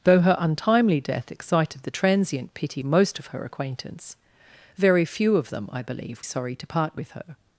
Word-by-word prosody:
Though 180 Hz, 0 st, +8 dB
her 180 Hz, +1 st, +5 dB
untimely 175 Hz, +3 st, +3 dB
death 135 Hz, -3 st, -6 dB
excited 155 Hz, -5 st, -1 dB
the -, -, -8 dB
transient 190 Hz, -8 st, +1 dB
pity 145 Hz, -2 st, -7 dB
most 175 Hz, +8 st, +3 dB
of -, -, -15 dB
her -, -, -9 dB
acquaintance, 130 Hz, +1 st, -9 dB, 0.6 s
very 185 Hz, -3 st, +5 dB
few 215 Hz, +4 st, +1 dB
of 145 Hz, -, 0 dB
them, 100 Hz, -1 st, -8 dB
I 125 Hz, -, -6 dB
believe, 120 Hz, -2 st, -10 dB
sorry 125 Hz, -1 st, -6 dB
to -, -, -13 dB
part 160 Hz, -1 st, -2 dB
with 145 Hz, -, -10 dB
her. 155 Hz, -4 st, -15 dB
155 Hz, 180 wpm, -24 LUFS, 135-185 Hz, 0.6 s, Though